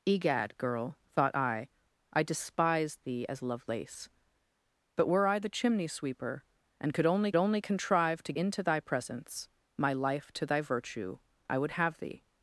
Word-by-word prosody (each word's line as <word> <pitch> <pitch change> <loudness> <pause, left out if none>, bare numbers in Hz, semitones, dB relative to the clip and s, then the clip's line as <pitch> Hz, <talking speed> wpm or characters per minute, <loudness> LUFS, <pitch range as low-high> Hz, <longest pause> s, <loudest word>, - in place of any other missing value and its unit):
Egad, 185 - +2
girl, 120 +2 -3
thought 140 -2 +3
I, 125 -2 0 0.4
I 155 - +4
despise 160 -1 +1
thee 125 -1 -5
as 135 -2 -7
Lovelace: 120 -2 -6 0.9
but - - +4
were 195 +3 +5
I 200 +1 +4
the 215 +1 -3
chimney 225 -3 +2
sweeper, 140 -4 -5 0.4
and 150 - -1
could 165 +1 +2
only 200 +5 +4
only 205 +5 +5
contrive 180 -5 +2
to 155 - -5
into 195 +6 -1
thy 160 -3 +3
presence, 125 -3 -5 0.3
my 140 0 +2
life 135 +2 -1
to 155 - -3
thy 150 +1 +2
virtue, 120 -7 -4 0.3
I 130 - 0
would 145 +2 -1
have 165 -2 +1
thee. - - -10
150 Hz, 160 wpm, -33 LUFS, 130-175 Hz, 0.9 s, were